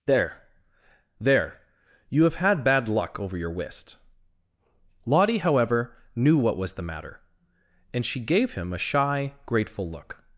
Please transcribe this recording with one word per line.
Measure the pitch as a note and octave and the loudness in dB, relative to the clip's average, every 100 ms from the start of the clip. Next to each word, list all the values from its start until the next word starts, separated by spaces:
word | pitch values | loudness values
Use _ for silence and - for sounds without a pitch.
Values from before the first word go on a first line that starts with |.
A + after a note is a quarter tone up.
| - | 2
"There, | C3+ E2 - _ _ _ _ _ _ _ _ | 2 2 -6 _ _ _ _ _ _ _ _
there, | A#2+ C3 D2+ - _ _ _ _ _ | 2 2 2 -10 _ _ _ _ _
you | C#3 | 4
have | E3 | 4
had | - F#3 F#3 | 4 0 2
bad | B2 C3+ A2 | 2 0 2
luck | G#2+ F2 - | -2 -2 -6
over | G2 F#2 | -6 -4
your | E2+ | -6
whist." | E2+ E2+ - - - _ _ _ _ _ _ _ _ _ _ | -6 -8 -10 -16 -20 _ _ _ _ _ _ _ _ _ _
Lottie, | - D3 G#3 A3+ | 0 2 2 2
however, | E3+ C#3 A#2 A#2+ A#2+ - - | 2 2 2 0 -2 -12 -12
knew | A#2 C3+ D#3+ | 0 4 4
what | A2+ F2+ | 4 0
was | F#2 | -6
the | - | -6
matter, | E2+ D#2 D2+ - _ _ _ _ _ _ _ | -8 -10 -12 -18 _ _ _ _ _ _ _
and | B2 | -6
she | A#2+ C3 | -4 -6
gave | A2+ F3+ B3+ | 0 0 0
him | - F2 | -4 -6
a | F2 | -6
shy, | - C#3+ C#3+ C#3+ C#3 - | -2 0 0 -2 -6 -10
grateful | - A#2 G#2+ - F2 | -2 -2 -2 -6 -8
look. | E2 - - _ | -10 -16 -20 _